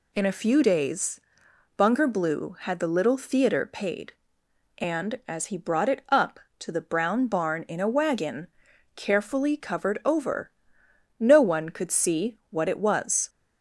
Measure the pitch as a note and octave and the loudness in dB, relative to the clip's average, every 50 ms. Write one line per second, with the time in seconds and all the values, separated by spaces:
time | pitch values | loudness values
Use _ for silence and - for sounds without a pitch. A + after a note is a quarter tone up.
0 | _ _ _ G#3 G3+ G3 F#3+ - - A3 C4 D4+ C#4+ G#3+ F3+ D#3+ C#3+ C3 D#3 F#3 | _ _ _ 0 0 0 -2 0 0 2 4 4 6 4 4 2 0 -2 -4 -6
1 | - - - - _ _ _ _ _ _ _ _ _ _ _ - G3+ G#3+ A#3+ C4 | -6 -8 -8 -12 _ _ _ _ _ _ _ _ _ _ _ 2 4 4 4 4
2 | D#4 C4+ G#3+ G3 F3 D#3+ D3 - - - F#3 - - F#3+ F3+ F3 F3+ E3 E3 F3+ | 2 0 0 0 0 0 0 -2 -4 -10 -12 -10 -6 -6 -4 -4 -2 0 0 2
3 | F#3 A#3 C4 C4 - - - C4 C4+ A3 - C#3 - - - - G#3 F3+ - - | 2 2 0 0 -4 -2 0 2 2 2 2 0 -2 -4 -8 -8 -6 -6 -6 -8
4 | - - _ _ _ _ _ _ _ _ _ _ _ _ _ - F#3 F3 E3+ E3 | -12 -18 _ _ _ _ _ _ _ _ _ _ _ _ _ -8 -6 -4 -4 -4
5 | F3+ G#3 B3+ B3+ _ - E3 D#3+ - - G#3 E3 - - E3 D#3+ - F3 - - | -4 -6 -8 -8 _ -10 -8 -8 -8 -8 -8 -8 -4 -2 0 0 0 0 -2 -4
6 | _ - C#4 B3+ F3+ - _ - _ _ _ _ - - E3 E3 D#3+ _ E3+ E3 | _ 0 2 2 2 0 _ -20 _ _ _ _ -14 -6 -6 -6 -4 _ -2 -2
7 | E3 E3+ F3+ E3+ E3 A3+ G#3 F3+ E3 D#3 D#3 E3 D#3 - E3 E3+ F#3+ A3 A#3 C#4+ | 0 0 0 0 0 0 0 -2 0 -2 -4 -4 -6 -10 -6 -4 -4 -2 0 0
8 | D#4 D#4 C4+ G#3 D#3+ D3 A#2 C3+ E3+ - _ _ _ _ _ _ _ _ _ - | 0 0 0 -2 -4 -6 -6 -8 -12 -14 _ _ _ _ _ _ _ _ _ -10
9 | - - G3+ G#3 G#3 - C#4 C4+ C4+ D4 D4 D4 - - F3+ E3+ - G3 G#3+ A3 | -2 0 0 0 0 -2 -4 -2 0 0 -2 -4 -4 -6 -6 -2 -2 -2 -4 0
10 | _ C#4 D#4 D#4+ B3+ - - - - _ _ _ _ _ _ _ _ _ _ _ | _ 0 0 0 0 -2 -4 -4 -6 _ _ _ _ _ _ _ _ _ _ _
11 | _ _ _ _ A3+ A#3 D4 D#4 C4 F#3 D#3+ D#3+ D#3+ D#3+ - - F#3 E3+ - - | _ _ _ _ 6 8 8 8 8 6 2 0 -2 -6 -8 -8 -6 -2 -2 0
12 | - F3+ E3 D#3 F#3+ B3 A#3 _ _ _ - D#3+ D#3+ E3+ - - F#3+ G#3+ F#3+ D3 | 0 0 0 0 -2 -4 -6 _ _ _ -4 -2 -2 -2 -2 0 0 2 2 0
13 | - - - - - - _ _ _ _ _ _ | 0 -2 -4 -4 -4 -6 _ _ _ _ _ _